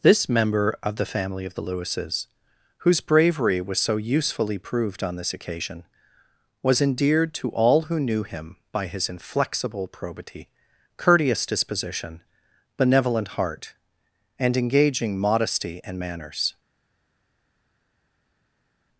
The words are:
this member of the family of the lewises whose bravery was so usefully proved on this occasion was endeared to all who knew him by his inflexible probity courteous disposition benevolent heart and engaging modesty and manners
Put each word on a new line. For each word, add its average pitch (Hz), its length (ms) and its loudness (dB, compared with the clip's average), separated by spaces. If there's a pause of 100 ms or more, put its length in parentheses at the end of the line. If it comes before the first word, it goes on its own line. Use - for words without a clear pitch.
this - 240 6
member 107 540 2
of 107 140 -4
the 107 100 -2
family 95 400 -4
of 92 80 -8
the - 80 -6
lewises 90 640 -4 (520)
whose 175 240 2
bravery 156 600 4
was 95 180 -4
so 110 180 0
usefully 110 600 -2
proved 110 460 -4
on 90 120 -2
this 87 160 -6
occasion 85 520 -8 (800)
was 131 180 4
endeared 143 540 2
to - 140 -4
all 127 340 4
who 160 160 -4
knew 113 240 0
him 82 340 -10 (140)
by 98 160 -4
his 92 220 -6
inflexible 101 760 -4
probity 87 640 -12 (480)
courteous 156 480 4
disposition 92 800 -6 (540)
benevolent 127 520 2
heart - 460 -6 (640)
and 123 180 2
engaging 123 600 2
modesty 101 640 0
and 92 180 -8
manners 85 560 -6 (2500)